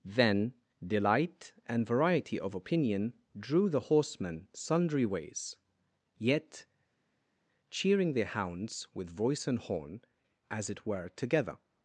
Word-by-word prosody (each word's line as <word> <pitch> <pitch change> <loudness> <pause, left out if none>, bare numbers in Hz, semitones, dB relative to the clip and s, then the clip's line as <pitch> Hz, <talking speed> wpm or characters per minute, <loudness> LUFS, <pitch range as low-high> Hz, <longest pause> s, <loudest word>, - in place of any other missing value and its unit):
Then 105 +2 +4 0.3
delight 110 - +2
and 115 -1 0
variety 155 +6 +3
of 95 0 -5
opinion 110 - 0 0.2
drew 160 - +3
the - - -1
horsemen 95 - +1
sundry 160 -5 +2
ways, 100 -4 -5 0.6
yet, - - 0 1.0
cheering 190 -5 +3
their 110 -4 +2
hounds 100 +2 -5
with 90 -2 -8
voice 115 - 0
and 125 -5 0
horn, - - -6 0.5
as 105 -1 -4
it 105 - -9
were 95 -5 -4
together. - - 0
115 Hz, 115 wpm, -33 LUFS, 100-150 Hz, 1.0 s, Then